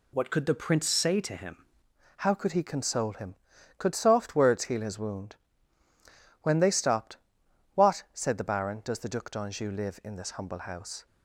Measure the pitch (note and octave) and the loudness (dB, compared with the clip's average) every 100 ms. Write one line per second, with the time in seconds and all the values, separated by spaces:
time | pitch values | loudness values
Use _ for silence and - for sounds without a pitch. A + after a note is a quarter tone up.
0 | _ C3 B2+ D#3 C#3 D3 - D#3 - - | _ -4 0 -2 0 -2 2 0 2 0
1 | E3 G3+ - F#2 F2+ - _ _ _ _ | 2 0 -2 -10 -10 -14 _ _ _ _
2 | _ - G3 G3+ F#3+ F3+ D#3 C#3+ - B2+ | _ -2 0 2 0 0 -2 -4 -2 0
3 | A2 - G2 F#2+ _ - - _ F#3 - | -2 -4 -12 -14 _ -20 -20 _ -2 4
4 | A3+ A#3 - D3+ C3 A2+ - A#2 G#2+ G2+ | 6 6 4 4 6 6 0 -4 -4 -6
5 | G#2+ G2 G#2 - _ _ _ _ _ _ | -6 -6 -10 -18 _ _ _ _ _ _
6 | - - - _ D#3+ D#3+ F#3 - C#3 A2 | -20 -20 -20 _ 0 4 4 4 2 0
7 | - - _ _ _ _ _ - G3 - | -2 -20 _ _ _ _ _ 4 4 4
8 | - - - G#2 G#2 G2+ G2 G#2+ A2+ A2 | -12 -6 -2 -2 -2 -2 -2 -4 -6 -6
9 | G#2+ A#2+ - G#2+ G#2 G2 G#2 G2 G2+ - | -4 -6 -6 -8 -8 -6 -6 -4 -6 -6
10 | - G2 F2+ - F#2+ F2 - F2+ - - | -12 -10 -10 -10 -8 -8 -8 -12 -12 -16
11 | _ _ | _ _